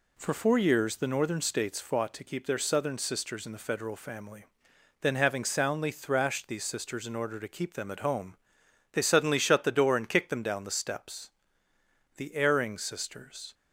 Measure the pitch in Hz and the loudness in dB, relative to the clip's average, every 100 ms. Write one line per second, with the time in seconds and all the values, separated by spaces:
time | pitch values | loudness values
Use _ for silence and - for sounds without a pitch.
0 | _ _ - 151 220 247 185 120 110 - | _ _ -4 2 4 6 6 6 4 0
1 | 135 135 156 170 - - 104 - - 127 | -2 0 0 0 -2 0 -2 -4 -2 0
2 | 110 - - 131 127 127 - 151 143 127 | 0 -6 -8 -6 -2 -2 2 0 0 -4
3 | - 120 - 110 117 107 - 110 113 104 | -4 -4 -6 -8 -10 -10 -6 -4 -4 -8
4 | - 110 104 107 - _ _ _ _ _ | -10 -12 -12 -18 -20 _ _ _ _ _
5 | 143 131 139 131 117 - 139 151 156 - | 0 4 2 2 -2 0 0 0 -4 -6
6 | - 131 135 - - 110 - 110 - 120 | 0 2 2 -2 -8 -8 -6 -6 -6 -8
7 | 117 117 117 110 107 - 175 - 101 95 | -6 -6 -6 -6 -10 -6 -6 -4 -8 -2
8 | 139 127 95 - _ _ _ _ _ - | -2 -2 -6 -16 _ _ _ _ _ -2
9 | - 160 151 143 - 147 - 127 135 127 | 4 4 4 2 6 4 6 4 4 4
10 | 110 175 - 127 110 101 98 - - 101 | 2 0 0 -4 -2 -4 -4 -4 -4 -8
11 | - - - _ _ _ _ _ _ _ | -10 -16 -16 _ _ _ _ _ _ _
12 | _ - 139 151 143 147 117 101 - 101 | _ -12 -8 2 4 4 2 -4 -8 -8
13 | - - 127 - - - _ | -10 -10 -16 -16 -18 -20 _